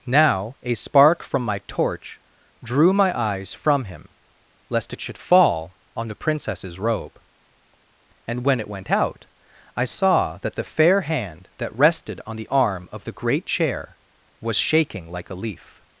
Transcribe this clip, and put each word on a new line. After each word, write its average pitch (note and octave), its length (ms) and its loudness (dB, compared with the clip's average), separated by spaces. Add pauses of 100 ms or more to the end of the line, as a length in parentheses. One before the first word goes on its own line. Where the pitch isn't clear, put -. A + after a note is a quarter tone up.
Now A#2+ 580 2
a B2 100 -2
spark C#3+ 480 4
from B2+ 220 -2
my G#2 240 -2
torch - 520 -4 (440)
drew C3+ 280 4
my F#3+ 260 2
eyes G2+ 360 -2
from C#3+ 320 0
him, F2 240 -12 (580)
lest A#2 260 -2
it - 80 -10
should - 160 -10
fall F#2 600 2 (180)
on A#2 120 -6
the A2 80 -8
princess's G2+ 640 -6
robe; G2 400 -4 (1080)
and A#2+ 160 -6
when B2+ 160 0
it A2 80 -8
went G2 220 -10
out, E3+ 380 -2 (500)
I B2 80 0
saw A#2 560 2
that - 140 -6
the A#2 80 -4
fair F3+ 380 2
hand G#2+ 480 -8 (100)
that - 160 -6
rested B2 500 2
on A2+ 100 -8
the A2 120 -8
arm G2+ 440 0
of G#2+ 120 -10
the - 80 -8
great A#2+ 340 -2
chair A2+ 540 -4 (420)
was A2 160 0
shaking G#2 540 0
like F2 180 -8
a F#2+ 60 -6
leaf. - 500 -10 (160)